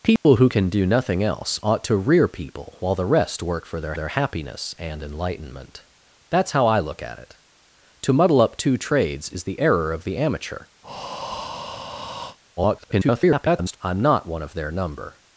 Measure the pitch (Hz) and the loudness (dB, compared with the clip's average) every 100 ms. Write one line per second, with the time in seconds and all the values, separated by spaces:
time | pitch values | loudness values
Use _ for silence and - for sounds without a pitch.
0 | - 220 156 113 127 110 95 101 92 120 | 4 6 6 8 6 4 2 2 4 2
1 | - 90 104 71 - - 107 110 - 104 | 2 0 0 -2 -4 -2 0 0 2 0
2 | 98 170 123 - 69 - - - 90 92 | 4 4 4 0 -10 -10 -14 -6 -2 0
3 | 92 151 87 - 85 85 - 82 76 78 | 2 2 2 -4 -4 -4 -6 -8 -6 -6
4 | 78 - 143 85 69 - - - 85 76 | -4 -2 -2 -4 -8 -10 -10 -8 -10 -8
5 | 73 76 90 87 73 64 65 - _ _ | -10 -4 -4 -4 -10 -14 -16 -20 _ _
6 | _ _ _ 175 185 143 117 110 73 - | _ _ _ -2 0 2 4 4 0 -8
7 | 60 57 - - _ _ _ _ _ _ | -12 -14 -18 -20 _ _ _ _ _ _
8 | - 131 180 139 110 - 147 123 - 147 | 0 4 6 6 4 2 0 0 0 0
9 | 82 71 - 92 95 - 156 92 80 80 | 0 -2 -8 -8 -8 -2 2 2 0 -4
10 | 98 85 147 101 - - - _ - - | -4 -2 -2 -2 -6 -12 -16 _ -18 -14
11 | - - - - - - - - - - | -12 -10 -10 -10 -10 -10 -12 -12 -12 -12
12 | - - - - _ - 98 - - 101 | -12 -10 -12 -16 _ 0 0 0 -2 2
13 | 139 120 185 143 156 170 90 - 92 92 | 2 4 4 4 2 0 -2 -4 -4 2
14 | 139 127 92 82 73 82 76 85 90 69 | 2 2 0 -6 -6 -6 -6 -4 -4 -6
15 | - - _ | -14 -18 _